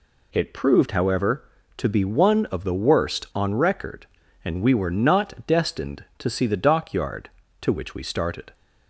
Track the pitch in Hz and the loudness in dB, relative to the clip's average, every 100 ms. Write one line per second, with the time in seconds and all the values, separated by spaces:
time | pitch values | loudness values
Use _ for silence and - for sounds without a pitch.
0 | _ _ _ 98 85 - 190 226 135 95 | _ _ _ -2 -2 -2 4 4 4 0
1 | 95 95 98 139 - _ _ - 110 101 | 2 2 0 -2 -8 _ _ -4 0 0
2 | 95 113 196 214 220 90 95 90 113 147 | 0 2 4 2 -2 -4 -2 0 4 4
3 | 73 - - 98 101 107 170 196 - - | 2 -6 -8 -2 -2 0 0 -2 -10 -14
4 | - _ _ _ 92 85 113 123 90 92 | -20 _ _ _ -6 0 2 2 0 0
5 | 131 190 208 - - 165 160 - 71 71 | 2 2 0 -10 0 0 0 -6 -8 -10
6 | - _ 123 - 120 101 139 160 - 90 | -16 _ -6 -2 0 2 2 0 -2 -4
7 | 71 53 - _ _ _ - 85 - - | -4 -8 -14 _ _ _ -2 -2 -6 -10
8 | - - 85 - - _ _ _ | -8 -4 -4 -4 -16 _ _ _